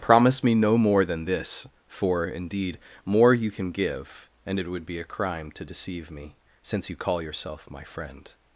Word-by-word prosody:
Promise 125 +3 +7
me 120 -3 +5
no 110 0 +5
more 100 -4 +5
than 80 -2 -5
this, 95 - -1 0.2
for, 90 -3 -1
indeed, 90 +1 -6 0.3
more 115 +6 +7
you 115 -3 0
can 95 -3 -6
give, - - -5 0.2
and 95 0 -3
it 90 - -5
would 90 -2 -7
be 85 +1 -7
a 85 - -8
crime 80 -6 -5
to - - -12
deceive 85 -3 -4
me, 75 -1 -15 0.3
since - - -2
you - - -8
call 85 - -2
yourself 80 -1 -8
my - - -14
friend." - - -13
95 Hz, 190 wpm, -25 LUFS, 85-110 Hz, 0.3 s, Promise